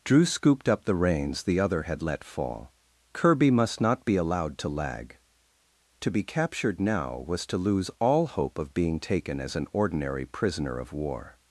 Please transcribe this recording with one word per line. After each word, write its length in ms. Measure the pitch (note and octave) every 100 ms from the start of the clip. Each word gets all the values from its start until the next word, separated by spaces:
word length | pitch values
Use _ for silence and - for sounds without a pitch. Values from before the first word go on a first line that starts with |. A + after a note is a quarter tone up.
Drew 220 | - C#3
scooped 420 | F3 - D3 C3+ -
up 180 | G#2
the 100 | -
reins 480 | F2+ F2+ D#2 C#2+ B1+
the 160 | - F2+
other 240 | G2 F2
had 180 | D#2 D2+
let 220 | D#2+ D2
fall. 500 | - - C2 A1+ A1+ _ _ _ _
Kirby 380 | - E3+ D3 C#3+
must 280 | B2 A2+ -
not 240 | A2 B2+
be 100 | -
allowed 420 | F#2+ E2 F2+ D#2 C#2
to 100 | F2
lag. 480 | D2 C#2+ A#1 A#1+ - _ _ _ _ _ _ _ _
To 80 | C3
be 140 | G#2
captured 560 | G2 D#3+ E3 - A#2+ F2
now 440 | G2 G#2 C2 B1 C2+
was 180 | F2
to 120 | - G2
lose 340 | F#2+ G2 F#2 -
all 260 | A#2 D3+
hope 320 | E3 - C2+ -
of 160 | C#2+
being 260 | F2 E2+ D#2+
taken 400 | - F#2 - C#2
as 160 | C2+
an 120 | D#2+ C#2+
ordinary 540 | G2+ G#2 D#2 C#2 C2+
prisoner 540 | C2 - G#2+ E2 C#2+ B1
of 120 | B1+
war. 460 | D2 D2 B1+ - - _